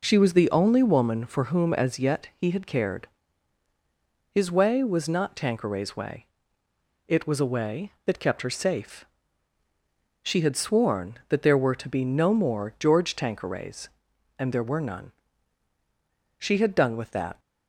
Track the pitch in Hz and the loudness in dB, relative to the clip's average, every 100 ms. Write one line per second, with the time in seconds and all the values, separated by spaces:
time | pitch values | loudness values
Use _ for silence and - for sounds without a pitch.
0 | - 208 196 180 165 156 202 247 247 147 | 4 6 6 6 4 4 4 4 4 4
1 | 117 113 117 - 123 175 170 - 127 - | 2 -2 -4 -4 0 0 0 0 -2 0
2 | 131 147 - _ 175 190 190 135 101 98 | -2 -2 -8 _ -2 -2 -4 -2 -2 -4
3 | - _ _ _ _ _ _ _ _ _ | -12 _ _ _ _ _ _ _ _ _
4 | _ _ _ 202 180 180 202 254 254 170 | _ _ _ 0 2 2 2 2 0 -2
5 | 151 175 196 - 135 117 107 98 101 - | 0 -2 -4 -4 -4 -4 -4 -4 -6 -8
6 | 104 117 _ _ _ _ _ _ _ _ | -10 -12 _ _ _ _ _ _ _ _
7 | _ 160 156 143 135 123 107 113 - _ | _ -2 -2 -2 -2 -2 -4 -6 -12 _
8 | - - 151 - 120 - 190 143 - - | -4 -2 -2 -2 -6 -2 -2 -2 -8 -20
9 | - _ _ _ _ _ _ _ _ _ | -20 _ _ _ _ _ _ _ _ _
10 | _ _ - 185 156 131 - 220 226 101 | _ _ -4 0 0 -2 0 2 2 0
11 | 90 117 _ 143 151 139 131 127 - 135 | -6 -14 _ 0 4 4 2 -2 -4 -4
12 | 127 139 170 220 160 107 104 - 151 165 | 0 2 2 2 0 -2 -6 0 4 4
13 | 175 - 123 104 92 92 90 - - _ | 2 -4 -4 -4 -6 -8 -10 -14 -18 _
14 | _ _ _ - 131 123 117 151 135 90 | _ _ _ -6 -2 -2 -2 -4 -4 -8
15 | 95 _ _ _ _ _ _ _ _ _ | -12 _ _ _ _ _ _ _ _ _
16 | _ _ _ _ - 202 220 185 131 113 | _ _ _ _ -2 2 2 4 2 0
17 | 113 101 87 - _ _ | -6 -6 -6 -10 _ _